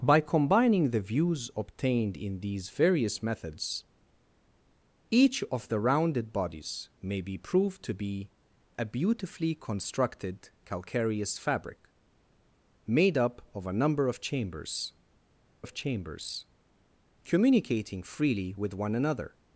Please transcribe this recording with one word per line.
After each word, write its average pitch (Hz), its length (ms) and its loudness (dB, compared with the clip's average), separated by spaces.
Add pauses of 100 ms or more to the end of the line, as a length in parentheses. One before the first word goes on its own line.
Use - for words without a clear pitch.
By 143 160 8
combining 175 680 4
the 117 120 2
views 131 540 0
obtained 113 600 0
in 95 220 -6
these 98 320 -4
various 147 500 2
methods, - 640 -6 (1300)
each 254 400 4
of 123 160 -4
the 110 120 0
rounded 127 540 0
bodies 85 560 -4 (140)
may 98 180 -4
be 95 160 -6
proved 190 460 0
to 117 100 -6
be 98 380 -6 (480)
a 117 60 0
beautifully 160 680 -2
constructed 104 960 -4 (160)
calcareous 107 720 -2
fabric, - 500 -6 (1000)
made 156 280 4
up 120 280 0 (100)
of 95 140 -8
a 92 60 -4
number 139 340 2
of 120 140 -4
chambers 90 720 -6 (680)
of - 140 -16
chambers, - 720 -6 (760)
communicating 170 800 4
freely 101 540 -2
with 98 180 -4
one 104 220 -2
another. 123 400 -2 (200)